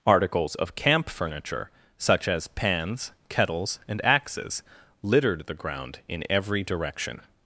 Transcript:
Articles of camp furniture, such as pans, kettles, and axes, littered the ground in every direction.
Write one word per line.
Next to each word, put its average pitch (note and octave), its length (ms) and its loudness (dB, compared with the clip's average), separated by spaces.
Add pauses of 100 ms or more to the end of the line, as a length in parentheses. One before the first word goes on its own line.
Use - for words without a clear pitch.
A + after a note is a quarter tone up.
Articles F2+ 500 4
of - 180 -2
camp D#3 360 2
furniture, D2 600 -8 (260)
such - 320 2
as F2 200 0
pans, F#2+ 640 -4 (180)
kettles, F#2 580 0
and G#2+ 160 -6
axes, - 600 0 (400)
littered G#2 420 2
the - 80 -8
ground C#2 540 -8
in E2+ 220 -6
every G2 340 2
direction. E2 580 -6 (240)